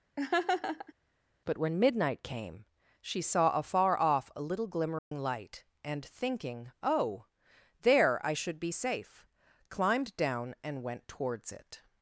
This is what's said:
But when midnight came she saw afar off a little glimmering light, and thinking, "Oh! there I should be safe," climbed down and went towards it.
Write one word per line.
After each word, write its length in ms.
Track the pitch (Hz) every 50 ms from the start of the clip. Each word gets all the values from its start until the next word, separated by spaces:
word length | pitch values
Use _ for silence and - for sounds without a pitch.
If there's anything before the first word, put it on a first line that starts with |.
| _ _ _ 285 285 - 349 349 349 370 370 359 - - 320 - - - _ _ _ _ _ _ _ _ _ _ _
But 140 | - - -
when 200 | 156 160 165 175
midnight 440 | 220 - 240 226 175 143 123 -
came 440 | - - 135 117 107 87 80 110 110 _ _ _ _ _ _ _
she 180 | - - - 190
saw 300 | 160 - - 180 165 160
afar 480 | - 151 156 - - 185 190 190 180 -
off 320 | 160 156 147 135 - - -
a 60 | -
little 260 | 147 156 180 190 226
glimmering 520 | 196 175 165 160 160 160 156 _ _ 151 143
light, 460 | 135 131 127 113 101 - - - _ _ _ _ -
and 200 | 147 147 147 135
thinking, 680 | - _ - 247 254 262 233 - 131 120 120 120 123 _ _
"Oh! 440 | - 262 311 302 160 113 101 98 - _ _ _ _ _ _ _ _ _ _ _
there 420 | - 226 269 277 190 135 123 - -
I 60 | 151
should 260 | 156 - - 180 160 156
be 140 | 175 170
safe," 560 | 170 - - 254 226 117 104 - - - - _ _ _ _ _ _ _ _ _
climbed 460 | - - 185 190 226 262 277 220 _
down 400 | - 160 139 127 120 120 123 - _
and 220 | - 151 147 131 120
went 240 | 123 120 - _ -
towards 420 | - - 139 127 120 107 _ -
it. 320 | 92 - - _ - - _ _ _ _